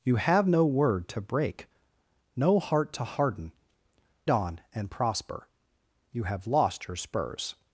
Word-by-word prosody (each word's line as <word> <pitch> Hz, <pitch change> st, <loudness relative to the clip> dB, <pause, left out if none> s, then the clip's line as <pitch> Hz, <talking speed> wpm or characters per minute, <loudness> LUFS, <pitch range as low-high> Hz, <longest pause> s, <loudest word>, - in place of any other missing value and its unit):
You 125 Hz, -1 st, +3 dB
have 175 Hz, -, +4 dB
no 165 Hz, -2 st, +6 dB
word 135 Hz, -, +2 dB
to 110 Hz, -, -6 dB
break: 130 Hz, +8 st, -3 dB, 0.7 s
no 185 Hz, +10 st, +5 dB
heart 155 Hz, -4 st, 0 dB
to -, -, -4 dB
harden. 115 Hz, -, -2 dB, 0.8 s
On 85 Hz, -1 st, +1 dB
and 100 Hz, -3 st, -6 dB
prosper. 85 Hz, -, -3 dB, 0.6 s
You 120 Hz, -2 st, -4 dB
have 100 Hz, +2 st, -5 dB
lost 150 Hz, +5 st, +2 dB
your 90 Hz, -, -9 dB
spurs. 90 Hz, -, -5 dB
125 Hz, 140 wpm, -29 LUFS, 100-150 Hz, 0.8 s, no